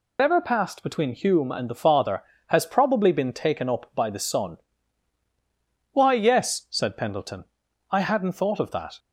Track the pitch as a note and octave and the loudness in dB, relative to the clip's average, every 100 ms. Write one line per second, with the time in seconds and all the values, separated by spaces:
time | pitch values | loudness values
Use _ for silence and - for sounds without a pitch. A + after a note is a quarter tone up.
0 | _ - C#4+ F4 F4 A#3 F#3 - C#3+ - | _ 0 2 2 0 -2 -2 -6 -8 -4
1 | C#3 A#2 G3 F3+ B2+ C#3 A#2+ A#2+ D#3+ D3 | -4 -2 2 2 2 -6 -8 0 4 4
2 | A2 F#2+ _ _ _ E3 - - C4+ B3+ | 2 -4 _ _ _ 0 2 2 2 4
3 | G3 D3 B2+ - D#3+ - B2+ A#2+ - - | 2 2 -4 -2 -4 -2 -4 -4 -6 -4
4 | A2+ G2 - C3+ F#2 E2 _ _ _ _ | -4 -4 -4 -4 -4 -10 _ _ _ _
5 | _ _ _ _ _ _ _ _ _ C#4 | _ _ _ _ _ _ _ _ _ 2
6 | C4+ B3 G#3 B3 - - _ - A2+ - | 4 4 4 2 0 -8 _ -4 -4 -4
7 | A2 G2 - F#2+ - _ _ _ _ G3 | -6 -6 -10 -14 -16 _ _ _ _ -2
8 | E3+ G#3+ F#3 - F#3+ G3+ - F2 D#2 - | 0 -2 -4 -2 -4 -2 -4 -6 -10 -18
9 | _ | _